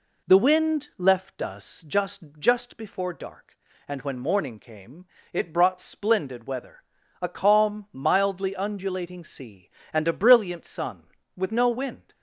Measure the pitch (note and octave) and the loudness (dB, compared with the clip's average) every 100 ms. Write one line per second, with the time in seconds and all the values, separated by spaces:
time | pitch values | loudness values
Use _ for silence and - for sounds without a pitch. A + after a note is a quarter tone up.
0 | _ _ - F#3+ B3 D#4 D#4+ D#4 - - | _ _ 4 6 6 4 2 -2 -4 0
1 | F#3 F#3+ - - G#2+ G2 - - D#3 G3 | 2 2 -2 -10 -8 -8 -10 -12 -2 -2
2 | G3 - D3+ D3+ F3 B3 - - A3 - | -2 -10 -12 -2 0 0 -4 -14 -12 -6
3 | F3+ D#3 A2+ D2+ _ _ _ _ - C#3 | -6 -6 -12 -14 _ _ _ _ -10 -6
4 | C#3 B2+ C3 G3 C#3+ A2 - G#2 F#2+ D#3 | -4 -4 0 0 0 -10 -16 -16 -16 -18
5 | - _ _ F3 E3+ D#3+ F3+ F#3 - - | -20 _ _ -6 -2 4 4 4 -6 -4
6 | G#3 A3 C#3 A#2+ A2+ C3 F#2+ - _ _ | 2 2 0 -8 -6 -8 -8 -20 _ _
7 | _ _ F3+ - G3+ G#3 G#3+ G#3 G3+ C3 | _ _ -8 0 4 4 2 -2 -12 -4
8 | D3 F#3 G3+ F3+ G3 F#3+ G3+ G#3 F#3+ F#3 | 0 2 0 -2 -4 -2 -6 -4 -6 -6
9 | F3 F3+ E3 - B2 F#2+ _ _ - D#3 | -8 -8 -6 -6 -6 -14 _ _ -6 -2
10 | D#3+ C#3+ G#3+ A#3+ F#3+ F3 - - C#3 F#2 | -2 2 6 6 4 -6 -6 -4 -4 -6
11 | _ _ _ - F#3 A3+ B3 A#3 C4+ G2+ | _ _ _ -6 -2 2 0 0 -6 -8
12 | _ _ | _ _